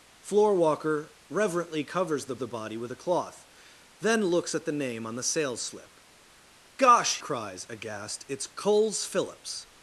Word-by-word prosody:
Floorwalker 165 -7 +3 0.2
reverently 170 -6 -1
covers 155 -4 -2
the 130 -2 -7
the 130 0 -6
body 110 -1 -8
with 120 +2 -8
a 125 - -9
cloth, 175 +7 -3 0.5
then 225 0 +3
looks 175 -2 +1
at 160 - -3
the 165 - -3
name 125 -6 -4
on 110 +1 -8
the 125 - -7
sales 130 -2 0
slip. - - -8 0.8
'Gosh,' 245 -3 +8
cries, 105 - -7
aghast, 105 -2 -8
'it's 135 - -5
Coles 210 +1 +2
Phillips!'" - - -4
150 Hz, 145 wpm, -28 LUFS, 120-185 Hz, 0.8 s, Gosh